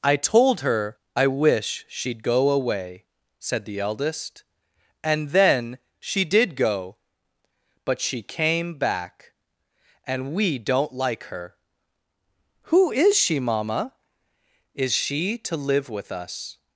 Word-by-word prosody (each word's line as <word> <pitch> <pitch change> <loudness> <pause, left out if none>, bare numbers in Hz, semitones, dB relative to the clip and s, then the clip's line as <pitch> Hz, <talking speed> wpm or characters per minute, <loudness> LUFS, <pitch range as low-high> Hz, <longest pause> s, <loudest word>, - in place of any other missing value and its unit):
'I 140 0 +5
told 235 - +5
her 105 0 -1 0.2
I 135 +2 +4
wish 135 -5 +1
she'd 120 -3 -6
go 130 +5 +3
away,' 100 -10 -2 0.3
said - - -3
the 100 -1 -7
eldest, 110 +10 -4 0.6
'and 155 -1 0
then 130 -9 +4 0.2
she 195 - 0
did 200 - +3
go; 100 -4 -1 0.9
but - - -1
she 125 - -2
came 165 - -1
back; 90 -10 -4 0.7
and 130 +2 -4
we 185 -6 +1
don't 130 +4 0
like 130 -3 -3
her. 90 0 -11 1.1
Who 360 0 +4
is 400 +10 +5
she, 160 - +4
mamma? 115 - -2 0.8
Is 130 -4 -1
she 175 - 0
to 170 -7 -4
live 140 -1 -1
with 105 -3 -8
us?' 90 -1 -8
135 Hz, 125 wpm, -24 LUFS, 110-160 Hz, 1.1 s, I